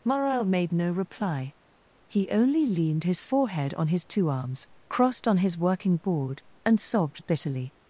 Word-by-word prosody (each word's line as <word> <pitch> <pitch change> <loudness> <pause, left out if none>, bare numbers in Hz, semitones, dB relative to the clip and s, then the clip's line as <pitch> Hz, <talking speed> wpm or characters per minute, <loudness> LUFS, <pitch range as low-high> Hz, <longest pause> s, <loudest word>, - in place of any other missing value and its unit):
Morel 265 -1 0
made 180 -2 0
no 175 0 0
reply; 175 -6 -4 0.5
he 200 -3 -1
only 275 +8 +3
leaned 160 - 0
his 180 0 +2
forehead 195 - -1
on 160 - -1
his 175 0 +1
two 190 -7 0
arms, 130 -1 -4 0.2
crossed 250 -1 +2
on 215 -5 +4
his 185 -1 +1
working 185 +1 +1
board, 150 -6 -3 0.2
and 225 -1 +5
sobbed 170 -6 +2
bitterly. 140 -5 -3
180 Hz, 160 wpm, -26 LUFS, 155-215 Hz, 0.5 s, and